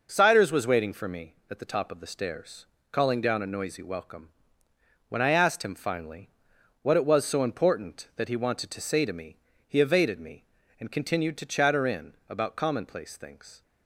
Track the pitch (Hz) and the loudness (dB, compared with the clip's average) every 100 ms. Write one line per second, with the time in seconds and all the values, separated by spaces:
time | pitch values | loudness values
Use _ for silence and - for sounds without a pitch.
0 | _ - 202 226 175 156 113 120 107 90 | _ 4 8 8 6 2 4 2 2 -6
1 | 101 87 80 _ _ 101 - 107 92 87 | -8 -8 -12 _ _ -14 -6 -4 -4 -10
2 | - - 95 78 - - _ _ _ - | -14 -8 -6 -6 -14 -20 _ _ _ 0
3 | 139 123 117 110 98 98 95 - 85 90 | 0 2 0 0 -2 -4 -6 -10 -8 -10
4 | - 85 78 _ _ _ _ _ _ _ | -10 -18 -20 _ _ _ _ _ _ _
5 | _ 117 131 165 175 - 104 92 104 87 | _ -2 2 4 2 0 -10 -6 -6 -6
6 | 80 82 104 _ _ _ _ _ 131 165 | -8 -16 -18 _ _ _ _ _ 2 2
7 | 143 151 135 143 127 - 175 117 92 - | 4 4 4 0 0 2 2 2 -6 -14
8 | - - 113 120 123 117 - - - 156 | -16 -8 -6 -2 -2 -4 -8 -10 -2 0
9 | 131 85 80 - _ _ _ 143 139 180 | 0 -6 -12 -20 _ _ _ 2 4 4
10 | 151 87 80 - _ _ _ _ 113 147 | 2 -2 -12 -16 _ _ _ _ -6 -6
11 | 143 170 160 151 147 - 143 147 131 92 | -2 0 -2 -4 -6 2 2 4 0 -2
12 | 71 _ _ 98 110 - 156 139 90 90 | -8 _ _ -6 -6 -2 -4 -4 -6 -12
13 | 76 - 71 71 - - _ _ | -14 -16 -18 -18 -20 -20 _ _